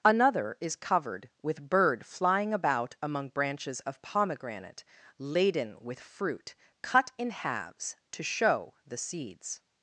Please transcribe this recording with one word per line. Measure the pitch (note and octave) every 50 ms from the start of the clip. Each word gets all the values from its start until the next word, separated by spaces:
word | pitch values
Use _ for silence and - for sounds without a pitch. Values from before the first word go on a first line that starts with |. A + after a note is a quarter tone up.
| -
Another | G#3+ A3 A3+ B3 C#4 A#3 E3 G#2 G#2+ G#2+ _
is | - D#3+ -
covered | _ - - F#3+ F3 D3 A#2+ F#2+ F#2 G#2 - _ _ -
with | D3+ D#3 - C#3+ C#3+
bird | F#3 F#3+ F#3+ D#3 B2 G#2+ -
flying | - - - F3+ F3+ F#3+ G3 G#3 G#3+ G#3+
about | G3 E3 D3 C3+ A#2+ A#2+ C3 - _ -
among | D3 D3 C#3 C#3 C3
branches | _ C#3 C#3 C#3 C#3 C#3+ - C#3+ C3 -
of | - C3+ C3+ _
pomegranate | - - - G#3 G#3 F#3 D3+ - - B2 A2 G2 F#2 F2 - - - _ - - - - _ _
laden | C3 C#3 D3+ F3 F#3+ G3+ E3+ D3+ A#2+ G#2+ G2 -
with | A2+ A#2+ B2+ -
fruit | - - - - G3+ F3 A#2+ - _ - - _ _ _ _ _
cut | - - - B3+ C4 - _ -
in | A#3+ B3
halves | F#3+ - - D3+ B2 G#2+ E2+ F2 - _ - - - _ _ _
to | - -
show | D#3+ - - - A#3 G#3 D3 A2 E2+ A#2 _ _ _
the | C#3 B2
seeds. | A#2+ - - - E3+ C#3 G#2 E2+ _ - - - - _ _ _ _